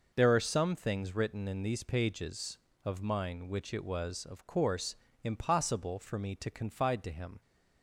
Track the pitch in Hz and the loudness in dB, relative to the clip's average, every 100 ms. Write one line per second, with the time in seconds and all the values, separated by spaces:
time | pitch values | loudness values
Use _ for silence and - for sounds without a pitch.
0 | _ - 123 117 - 156 170 175 113 98 | _ 6 8 8 4 2 2 0 0 0
1 | 95 98 110 104 98 95 101 120 - 127 | -2 2 0 0 -2 0 0 -2 0 2
2 | 113 - 82 95 - - _ _ 101 95 | 2 0 -8 -6 -10 -10 _ _ -4 -2
3 | 104 104 90 87 90 98 - 107 90 87 | 0 0 0 -4 -4 -4 -2 -6 -2 -2
4 | 87 90 - 95 - 180 135 90 - - | -2 -6 -10 -14 -4 0 2 2 -4 -10
5 | _ _ 117 107 - 170 - 107 87 92 | _ _ -6 -4 2 2 2 -2 -2 -6
6 | - 107 101 95 110 - 113 - 131 120 | -6 -6 -4 -6 -8 -6 -8 0 0 0
7 | - 80 87 - _ _ _ _ | -4 -8 -10 -12 _ _ _ _